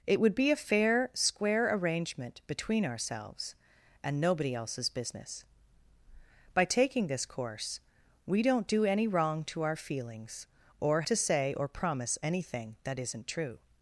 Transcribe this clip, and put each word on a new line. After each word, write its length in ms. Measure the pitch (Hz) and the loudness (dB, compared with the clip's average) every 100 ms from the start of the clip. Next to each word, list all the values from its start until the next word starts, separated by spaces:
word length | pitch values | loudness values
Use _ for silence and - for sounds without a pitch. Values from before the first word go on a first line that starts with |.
| - | 4
It 120 | 190 | 6
would 160 | 220 | 6
be 160 | 196 277 | 6 2
a 40 | |
fair, 540 | 294 - 208 220 240 254 | 2 2 2 4 2 0
square 600 | - - - 208 214 233 | 0 0 0 0 2 2
arrangement 680 | 208 175 165 165 - 120 - - | 2 0 0 -4 -6 -10 -12 -8
between 380 | 147 - 220 | -6 -2 0
ourselves, 680 | 170 117 - 110 104 - - - _ _ _ _ | 0 -4 -6 -6 -10 -10 -12 -12 _ _ _ _
and 160 | 143 143 | -2 2
nobody 360 | 170 170 139 | 2 2 0
else's 340 | 123 110 - 120 | -2 -4 -4 -4
business. 560 | - 117 - - - - _ _ - - - - - - - - | -2 -6 -8 -12 -14 -14 _ _ -20 -20 -20 -20 -20 -20 -20 -2
By 120 | - | 0
taking 420 | 180 240 269 254 180 | 2 4 4 2 -2
this 180 | 131 | -2
course, 540 | - - 120 107 - - _ _ _ _ | -4 -6 -6 -6 -8 -10 _ _ _ _
we 160 | - 202 | -2 2
don't 260 | 240 254 - | 4 2 2
do 180 | 214 | 2
any 220 | 208 196 226 | 4 2 2
wrong 380 | 180 156 156 156 | 2 2 0 -6
to 160 | 165 | -2
our 140 | 156 160 | -2 -2
feelings 680 | - 139 117 110 110 - - _ - _ | -4 -6 -6 -12 -12 -14 -16 _ -20 _
or 220 | 147 156 | 2 2
to 120 | 151 226 | 2 0
say 360 | - 156 139 | 4 2 2
or 120 | - 139 | -2 -4
promise 520 | - 180 131 120 - | -2 -2 -2 -2 -2
anything 540 | 151 180 165 123 110 110 | 0 -2 -2 -8 -8 -10
that 160 | - 131 | -6 -4
isn't 280 | 123 113 113 | -4 -6 -6
true." 320 | - 147 110 _ _ | -4 -4 -8 _ _